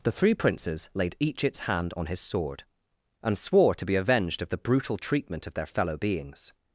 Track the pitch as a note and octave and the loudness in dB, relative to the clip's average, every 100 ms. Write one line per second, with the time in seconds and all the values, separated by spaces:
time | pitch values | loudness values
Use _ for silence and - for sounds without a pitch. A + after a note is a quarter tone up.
0 | - - G3+ F#3+ B2+ D#2+ - D#2+ - G2 | -2 2 2 4 2 2 -2 -2 -4 -2
1 | F2+ - D3+ - C#3 - - F2+ E2+ F2 | -4 -2 -4 0 -2 -2 -2 -2 -2 -4
2 | D#2+ F2+ - F#2+ D2+ C#2 - _ _ _ | -4 0 0 0 -4 -8 -16 _ _ _
3 | _ _ A2 G2+ - G3 C#3+ F2 F#2 F#2+ | _ _ -2 0 4 6 6 4 0 0
4 | F#2+ B2 F2 - - F2+ - C3 - G#2 | 4 2 2 -4 -6 -6 0 0 0 -6
5 | - D3 - E2+ - - D#2 - F2 D#2 | -2 -4 -4 -10 -8 -8 -6 -2 -2 -2
6 | G#2 F2 C#2+ - - _ _ | -2 -2 -6 -12 -14 _ _